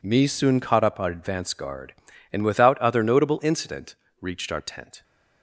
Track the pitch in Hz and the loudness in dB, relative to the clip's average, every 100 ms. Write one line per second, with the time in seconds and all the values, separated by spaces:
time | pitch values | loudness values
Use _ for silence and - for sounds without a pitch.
0 | 98 123 139 - 139 131 - 113 107 - | 2 2 2 2 2 2 2 2 2 0
1 | 92 85 92 92 90 - 71 67 65 _ | -4 -4 -6 -6 -8 -10 -10 -10 -16 _
2 | - - _ 98 107 101 123 139 117 117 | -20 -20 _ -2 -2 6 4 6 0 2
3 | 110 135 147 151 151 160 - 69 - - | 2 2 2 0 -2 -2 -4 -10 -12 -20
4 | _ _ 92 90 - 78 - - - - | _ _ -10 -8 -6 -8 -8 -16 -18 -20
5 | _ _ _ _ | _ _ _ _